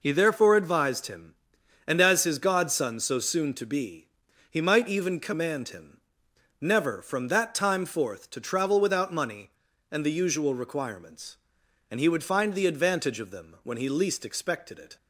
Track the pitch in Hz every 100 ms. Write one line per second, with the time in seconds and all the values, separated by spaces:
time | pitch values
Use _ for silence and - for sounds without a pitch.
0 | 143 143 208 214 214 208 175 170 139 120
1 | - 90 80 _ _ _ _ _ - 165
2 | 185 180 175 143 190 180 165 - 131 113
3 | - 131 - 170 147 131 113 147 113 80
4 | _ _ _ _ _ 160 170 220 233 202
5 | 180 170 - 156 165 151 117 90 76 -
6 | _ _ _ _ _ _ 156 214 143 98
7 | - 135 123 196 226 - 196 190 180 165
8 | 127 98 - - - 190 190 202 202 185
9 | 190 165 131 104 98 _ _ _ _ 156
10 | 151 160 180 156 147 123 120 143 127 95
11 | 80 80 - - _ _ _ _ _ 113
12 | 160 165 - 190 214 190 185 147 175 180
13 | 143 110 98 92 82 85 - 117 135 143
14 | 190 - 110 - - 165 - - 69 -